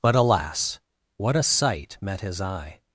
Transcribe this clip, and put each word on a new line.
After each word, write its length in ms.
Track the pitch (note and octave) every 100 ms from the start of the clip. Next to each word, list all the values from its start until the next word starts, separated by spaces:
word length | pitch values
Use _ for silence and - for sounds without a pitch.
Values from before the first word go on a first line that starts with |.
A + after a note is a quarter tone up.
But 140 | A#2
alas! 640 | B2 A#2+ G#2 D#2 - - - _ _ _ -
what 180 | A2
a 80 | D3+
sight 560 | D#3+ - C#3 G2 - -
met 180 | G2 F#2+
his 220 | G2 F2
eye. 380 | F#2+ F#2 D2+ - _